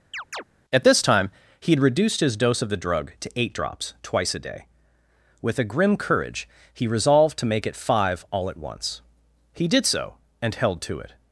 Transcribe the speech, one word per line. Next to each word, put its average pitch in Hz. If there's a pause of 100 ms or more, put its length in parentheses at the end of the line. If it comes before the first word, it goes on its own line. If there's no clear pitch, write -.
(720)
At 131
this 262
time 98 (300)
he -
had 143
reduced 139
his 131
dose 120
of 110
the 101
drug 82 (100)
to -
eight 120
drops -
twice -
a 76
day. 58 (760)
With 117
a 131
grim 185
courage 71 (260)
he 120
resolved 143
to -
make 110
it -
five 98
all 95
at -
once. 65 (520)
He 170
did 254
so, 62 (260)
and 113
held 95
to 80
it. - (180)